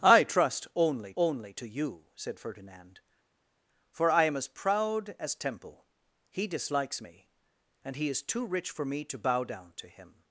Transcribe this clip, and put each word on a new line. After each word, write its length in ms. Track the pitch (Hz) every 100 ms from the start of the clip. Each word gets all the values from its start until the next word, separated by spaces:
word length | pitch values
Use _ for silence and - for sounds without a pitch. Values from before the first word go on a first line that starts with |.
'I 200 | 185 220
trust 440 | 151 185 143 - -
only 380 | - 165 131 98 95
only 360 | 170 139 104
to 140 | 98 117
you,' 380 | 113 151 85 78
said 260 | - 127 110
Ferdinand; 600 | 117 101 98 92 90 95 _ _ _ _ _ _ _ _ _
'for 200 | - 165
I 140 | 165
am 140 | 160 143
as 100 | -
proud 640 | - 196 208 214 220 208 -
as 140 | 147
Temple. 520 | - 143 110 87 76 _ _ _ _ _
He 180 | - 202
dislikes 540 | 160 - 143 135 -
me, 280 | 101 85 _ _ _ _ _ _
and 140 | 135 135
he 120 | 151
is 140 | 135
too 240 | - 233 233
rich 240 | 180 180
for 140 | -
me 180 | 135 143
to 160 | 147 123
bow 240 | 127 123
down 300 | 123 101 90 -
to 120 | 90
him. 340 | - 87 _ _